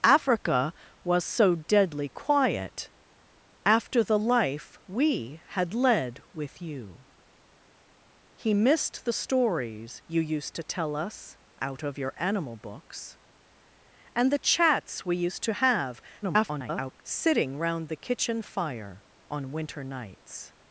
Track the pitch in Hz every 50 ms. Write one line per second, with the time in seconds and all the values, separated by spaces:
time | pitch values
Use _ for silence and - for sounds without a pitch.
0 | - 202 262 311 - 277 240 - _ 175 143 123 131 160 - - - - - _
1 | _ 175 175 180 - - - - 214 190 175 165 151 - 208 208 196 170 147 147
2 | 143 143 _ - - - 285 285 269 214 117 95 95 - _ - - - _ _
3 | _ _ _ _ _ _ _ _ _ _ _ _ _ 202 214 226 - - - 247
4 | 208 - 220 208 214 233 247 240 185 135 139 147 - - - - _ - 185 226
5 | 294 311 269 151 113 120 147 160 - - - 175 180 165 190 233 262 262 233 165
6 | 135 123 120 - - _ - 160 151 139 - - 180 165 151 135 113 98 87 -
7 | 135 _ _ _ _ _ _ _ _ _ _ _ _ _ _ _ _ _ _ _
8 | _ _ _ _ _ _ _ - - 220 208 202 214 247 311 311 - - - -
9 | - - - - - - 262 254 247 226 180 147 123 113 110 107 113 113 - -
10 | _ - 165 165 160 151 156 151 143 - _ - 160 - - 180 165 151 147 147
11 | 165 214 - - - - - _ _ _ _ - 113 135 135 135 156 143 135 139
12 | 135 135 - - 160 190 214 202 156 127 117 107 - 107 101 139 _ _ - -
13 | - - - _ _ _ _ _ _ _ _ _ _ _ _ _ _ _ _ _
14 | - - _ 233 247 262 269 285 - - - - 339 320 269 208 _ - - -
15 | - 180 175 180 175 175 - - - - 208 - 254 262 240 180 143 127 120 -
16 | - - - - 208 190 147 160 165 - 151 143 131 113 160 185 135 131 _ -
17 | _ - - - - 330 311 247 156 131 135 143 165 170 170 165 165 147 160 -
18 | - - 247 - - - 226 226 214 - - 202 175 151 127 113 104 98 95 98
19 | - _ _ _ _ _ 147 143 139 131 139 160 156 151 - 147 135 131 135 127
20 | 120 98 90 _ _ - - - - - _ _ _ _